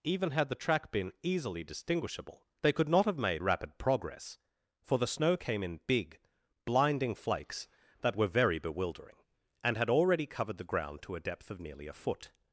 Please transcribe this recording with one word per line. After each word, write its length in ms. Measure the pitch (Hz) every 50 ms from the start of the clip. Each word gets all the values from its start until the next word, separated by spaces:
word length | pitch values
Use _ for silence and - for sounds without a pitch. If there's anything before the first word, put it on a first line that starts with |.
| -
Even 280 | 147 180 185 185 170
had 180 | 131 156 147 131
the 60 | 131
track 360 | - - - 160 156 - -
been 200 | - 104 92 95 - _
easily 420 | - 175 185 180 143 110 85 85 80
distinguishable, 840 | 71 76 - - - 170 170 127 - - - - - - - _ _ _ _ -
they 100 | 151 147
could 160 | - 156 147
not 160 | 165 185 202
have 140 | 220 185 147
made 240 | 117 95 85 78
rapid 380 | 87 95 90 - - 76 - _
progress, 600 | - 127 135 113 92 76 - - - - - _ _ _ _ _ _ _ _ _
for 160 | _ - 135
the 120 | 120 120 -
snow 280 | - - 151 165 180
came 240 | 170 - - 110 101
in 200 | 98 87 85 78 _
big, 340 | - 131 120 90 76 - _ _ _ _ _ _ _ _ _ _
blinding 500 | 113 120 127 139 147 147 135 135 120 101
flakes 520 | - - 117 104 73 73 - - - - _ _ _ _ _ _ _
that 140 | - 123 98
were 140 | 101 110 98
very 300 | 85 120 127 101 82 76
bewildering, 580 | - 82 76 85 95 87 78 - - - - _ _ _ _ _ _ _ _ _
and 160 | - 120 117
had 120 | 107 117 107
already 360 | 120 147 175 185 180 160 151
covered 320 | - - - 113 101 104
the 140 | - 92 -
ground 320 | 95 87 76 73 73 73
to 140 | - - 90
a 40 | 85
depth 300 | - 90 87 _ - -
of 80 | 107 87
nearly 280 | 87 78 71 69 73
a 60 | 73
foot. 380 | 73 - - - 95 _ - - _ _ _ _